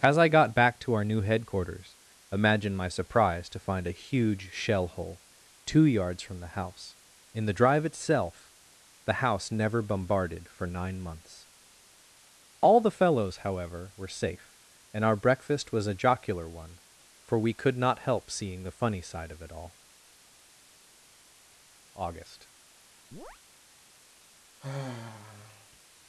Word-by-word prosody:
As 140 +4 +7
I 170 -1 +8
got 155 -7 +6
back 120 0 +6
to 120 -1 -2
our 105 -2 +1
new 110 +1 0
headquarters, 95 -4 -3 0.4
imagine 105 0 +3
my 90 -1 -3
surprise 85 0 +1
to - - -11
find 95 -2 -4
a 85 +2 -6
huge 105 -7 -1
shell 95 -5 0
hole, - - -12 0.4
two 155 +1 +7
yards 95 - +1
from 95 -4 -12
the 85 -2 -14
house, - - -9 0.4
in 110 -1 -3
the 105 - 0
drive 135 +7 +5
itself, 150 - -2 0.5
the - - 0
house - - 0
never 110 +1 0
bombarded 95 -4 -3
for - - -8
nine 90 +1 -7
months. 85 -3 -14 1.1
All 230 +4 +9
the 220 - +4
fellows, 150 - +2
however, 90 -1 -7
were 95 - -11
safe, - - -7 0.3
and 105 +1 -1
our 110 0 +5
breakfast 130 +6 +1
was 110 -2 -1
a 105 - -2
jocular 95 -6 0
one, 85 +1 -17 0.4
for 120 - -1
we 115 +1 +1
could 130 +2 0
not 125 +1 +2
help - - -2
seeing 95 -3 -7
the 90 - -9
funny 105 -4 -3
side 80 0 -11
of 75 - -17
it 80 -2 -17
all. - - -16 2.2
August - - -11
105 Hz, 135 wpm, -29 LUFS, 90-120 Hz, 2.2 s, All